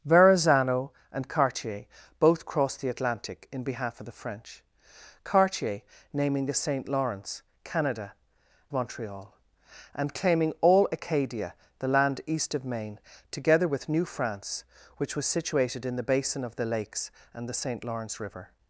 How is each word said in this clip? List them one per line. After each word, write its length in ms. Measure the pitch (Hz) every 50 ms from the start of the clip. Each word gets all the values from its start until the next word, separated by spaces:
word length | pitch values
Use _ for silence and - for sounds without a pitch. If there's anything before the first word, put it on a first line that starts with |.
| _
Verrazano 880 | 143 160 175 185 190 190 180 156 170 143 135 131 131 127 127 135 139 _ _ _ _
and 160 | - 135 135
Cartier 580 | - - 160 139 131 - - - 113 101 104 - _ - - - - _ _
both 260 | 160 160 170 160 -
crossed 360 | - - 160 139 135 - -
the 60 | -
Atlantic 600 | 127 117 - 127 123 117 101 - - 92 _ - _
in 120 | - 131 123
behalf 360 | 139 123 113 131 117 - -
of 80 | 110
the 40 | -
French, 520 | - - - 123 104 107 - - - - _ _ _ _ _ _ - - - - - _ _
Cartier 580 | - - 190 190 185 - - 139 110 101 104 _ _ - - _ _
naming 320 | - 143 143 143 139 139 139
the 100 | 131 135
Saint 320 | - - 156 139 135 131
Lawrence, 560 | - 139 135 135 123 104 98 104 - - - _ _ _ _ _
Canada, 480 | - - 170 151 139 117 110 101 101 - _ _ _ _ _ _ _ _ _ _ _
Montreal, 640 | 143 131 120 - - - 117 104 101 98 98 98 _ _ _ _ _ _ _ _ - - - -
and 220 | _ - 143 143 -
claiming 400 | - - 185 170 165 160 160 - _
all 260 | - 175 185 196 202 -
Acadia 640 | - - - - 170 147 139 123 127 110 98 85 - _ _ _ _ _
(the 100 | - 131
land 320 | 131 139 139 139 135 - -
east 300 | - 160 156 - - 156
of 100 | 139 131
Maine), 340 | 127 123 113 107 107 104 - _ - - - _ _
together 380 | - 147 131 160 156 165 180 160
with 200 | 143 131 - -
New 180 | 151 160 175
France, 580 | - - - 131 113 104 98 - - - - - _ _ - - - _
which 180 | _ 143 - -
was 120 | 147 135
situated 580 | - - 170 160 - - 143 127 123 - 127 117
in 100 | 127 123
the 80 | 123
basin 400 | 117 - 131 139 135 - - 139
of 120 | 127 117 -
the 100 | - 120
Lakes 460 | 113 117 110 104 - - - - - _ - - _ -
and 120 | 117 120
the 80 | 117 120
Saint 300 | - - 135 120 - -
Lawrence 340 | 120 117 113 113 107 - -
River. 320 | 110 101 - 92 92 - _ _ _